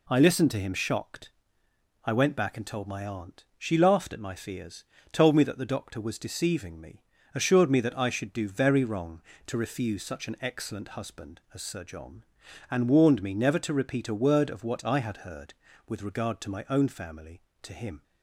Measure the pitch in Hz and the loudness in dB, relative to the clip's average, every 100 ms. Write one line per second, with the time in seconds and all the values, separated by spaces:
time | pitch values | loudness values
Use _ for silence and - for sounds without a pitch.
0 | _ 127 165 175 151 107 95 92 - 110 | _ 6 6 6 2 2 -4 -4 -2 -4
1 | - - - _ _ _ _ _ _ _ | -4 -20 -20 _ _ _ _ _ _ _
2 | - 113 143 139 98 - 104 110 98 98 | -2 2 2 0 -6 -6 -10 -10 -8 -8
3 | 101 98 87 - _ _ - 165 180 196 | -8 -10 -14 -20 _ _ -2 4 6 4
4 | - - 98 92 - 92 85 - _ _ | 0 -10 -10 -10 -10 -10 -12 -18 _ _
5 | _ - 160 151 143 - 123 135 - 120 | _ 6 6 8 4 0 -4 -6 -6 -8
6 | 110 104 117 - 170 165 90 82 80 - | -8 -8 -10 -2 -2 -2 -6 -14 -18 -20
7 | _ _ _ 135 - 185 160 131 117 135 | _ _ _ -4 4 6 6 4 2 -2
8 | 123 - 110 120 104 95 135 139 120 101 | -2 -2 -6 -4 -4 2 4 4 2 -4
9 | 82 82 _ - - 120 113 - 120 104 | -8 -14 _ -20 -6 -4 -4 -4 -4 -4
10 | - 127 - - 127 - - 101 107 - | -6 -10 -10 -8 -8 -8 -10 -10 -10 -12
11 | 101 - 73 85 _ - - 101 87 90 | -14 -16 -18 -20 _ -14 -12 -12 -12 -14
12 | 64 98 _ _ - - - 123 120 147 | -14 -18 _ _ -20 -20 -6 -2 4 8
13 | 160 135 98 98 127 170 - 143 127 127 | 8 6 0 0 2 0 -2 -4 -2 -6
14 | 113 104 135 147 143 101 117 123 113 139 | -6 0 4 4 2 -4 -8 -6 -2 -2
15 | 110 98 95 76 73 - _ _ _ 113 | -2 -10 -12 -14 -16 -20 _ _ _ -8
16 | 101 107 117 104 - 98 - 135 139 - | -6 -4 -4 -4 -8 -10 -2 0 0 -2
17 | 85 78 78 85 _ _ - - 117 78 | -12 -12 -16 -20 _ _ -18 -12 -10 -12
18 | _ _ | _ _